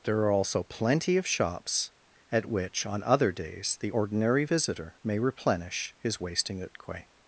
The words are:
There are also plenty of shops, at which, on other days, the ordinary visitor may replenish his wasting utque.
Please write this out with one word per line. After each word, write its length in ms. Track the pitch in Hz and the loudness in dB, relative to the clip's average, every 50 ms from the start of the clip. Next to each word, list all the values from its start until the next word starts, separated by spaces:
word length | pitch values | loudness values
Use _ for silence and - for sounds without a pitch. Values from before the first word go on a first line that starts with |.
| - | 0
There 160 | 117 107 110 | 2 2 4
are 100 | 107 104 | 4 4
also 320 | 101 98 98 - - 90 | 4 4 2 2 0 -2
plenty 560 | 87 _ - - 113 113 135 160 - - 180 | -2 _ -4 0 2 4 4 4 4 2 2
of 100 | 185 185 | 2 2
shops, 640 | - - - 107 85 87 - - - - - - - _ _ _ _ _ - _ _ | 0 0 0 0 0 0 -6 -6 -4 -2 -2 -2 -4 _ _ _ _ _ -20 _ _
at 140 | 117 113 - | 0 0 2
which, 420 | - 113 95 90 90 - - - | 2 -2 -2 -2 -2 -4 -6 -4
on 160 | 104 101 101 | -4 -4 -4
other 300 | - - 127 139 139 101 | 4 4 4 6 6 2
days, 440 | 87 - 82 80 90 90 98 - - - | 2 -2 -8 -8 -8 -8 -6 -8 -6 -4
the 100 | - 104 | -6 -2
ordinary 560 | 107 117 104 101 104 107 110 113 123 139 | 0 0 0 2 0 2 2 4 2 2
visitor 560 | 151 143 170 160 - - 95 - 80 82 - - - | 2 0 0 0 0 -2 -4 -6 -8 -12 -14 -6 -4
may 160 | 110 104 107 | -2 0 0
replenish 760 | 117 131 127 - - 143 101 85 85 92 - - - - - _ | 0 -2 -2 0 0 0 0 0 -4 -8 -8 -8 -8 -8 -12 _
his 200 | - 117 104 - | -4 -4 -4 -4
wasting 400 | 90 87 87 - - - 98 92 | -6 -4 -4 -4 -4 -4 -6 -6
utque. 460 | 90 - _ - - - 90 90 - _ _ _ _ | -8 -10 _ -16 -12 -12 -12 -12 -12 _ _ _ _